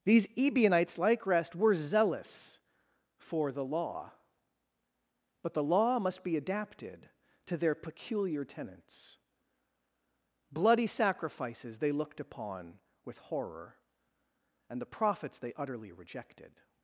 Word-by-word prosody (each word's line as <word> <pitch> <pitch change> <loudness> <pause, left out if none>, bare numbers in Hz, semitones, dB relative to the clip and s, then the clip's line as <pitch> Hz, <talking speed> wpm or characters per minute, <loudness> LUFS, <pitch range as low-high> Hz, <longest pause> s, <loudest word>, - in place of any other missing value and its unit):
These 215 0 +7
Ebionites, 210 -11 +4
like 225 +6 +3
rest, 170 -2 +2
were 215 +3 +5
zealous 165 - 0 0.6
for 155 -4 -2
the 135 0 -4
law, 170 - -4 1.3
but 170 -1 -5
the 150 - 0
law 215 +11 +4
must 185 -2 -2
be 175 -3 -1
adapted 190 +8 -6 0.4
to 175 - -3
their 160 -2 +2
peculiar 170 - -4
tenets; 95 -9 -14 1.3
bloody 225 +7 +5
sacrifices 135 - -2
they 145 +2 +1
looked 150 0 -4
upon 95 -11 -10 0.3
with - - -12
horror, - - -8 0.9
and 125 +1 -7
the - - -5
prophets 205 -9 -2
they 120 -2 -8
utterly 125 - -8
rejected. 85 - -16
170 Hz, 115 wpm, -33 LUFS, 145-205 Hz, 1.3 s, These